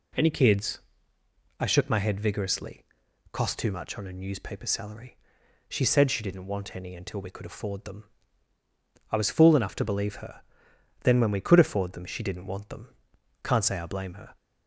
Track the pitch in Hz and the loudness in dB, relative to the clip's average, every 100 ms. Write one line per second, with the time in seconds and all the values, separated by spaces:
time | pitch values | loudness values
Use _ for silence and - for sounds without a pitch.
0 | _ - 156 - 120 101 - - _ _ | _ 0 0 6 6 6 0 -10 _ _
1 | _ _ _ _ _ _ - - - 110 | _ _ _ _ _ _ 2 2 2 0
2 | 104 98 107 101 95 - 87 - _ _ | 0 0 -2 -2 -4 -4 -6 -14 _ _
3 | _ _ _ - 113 - 110 92 78 - | _ _ _ -4 -2 0 -4 -4 -8 -10
4 | 98 92 95 98 - 101 107 - 104 107 | -8 -6 -6 -6 -8 -8 -6 -6 -6 -12
5 | 123 _ _ _ _ _ _ - 127 - | -14 _ _ _ _ _ _ -2 2 4
6 | 143 - 107 92 95 101 98 95 92 90 | 4 2 -4 -6 -6 -6 -6 -10 -10 -10
7 | 87 104 92 - 95 - 107 101 - 98 | -8 -8 -8 -10 -14 -8 -6 -6 -8 -14
8 | - _ _ _ _ _ _ _ _ _ | -16 _ _ _ _ _ _ _ _ _
9 | _ 110 107 - 165 147 98 - 110 101 | _ -2 0 8 8 8 2 -2 -2 0
10 | 104 - - - _ _ _ _ _ _ | -2 -6 -14 -14 _ _ _ _ _ _
11 | - 123 110 101 - 175 160 101 90 90 | 2 4 4 2 6 6 6 0 -4 -6
12 | 90 - 104 90 98 98 104 - 117 _ | -10 -6 -6 -6 -6 -8 -8 -14 -14 _
13 | _ _ _ _ - 120 - 92 85 95 | _ _ _ _ 0 0 2 -4 -4 -6
14 | 95 95 101 - _ _ | -6 -10 -18 -20 _ _